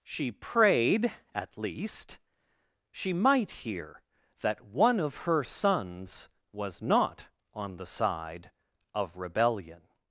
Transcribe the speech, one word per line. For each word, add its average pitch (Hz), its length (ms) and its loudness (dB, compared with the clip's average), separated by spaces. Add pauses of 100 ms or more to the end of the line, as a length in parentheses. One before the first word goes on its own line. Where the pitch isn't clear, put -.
She 131 280 -4
prayed, 208 800 4 (220)
at - 240 -6
least, 107 600 -6 (720)
she - 220 -4
might 233 380 4
hear 82 500 -8 (400)
that 107 200 0
one 165 380 2
of 151 200 -2
her 160 240 2
sons 95 880 -2 (220)
was 101 300 -6
not - 460 0 (260)
on 98 240 -6
the 90 80 -8
side 85 680 -4 (420)
of 92 240 -2
rebellion. 90 640 0 (280)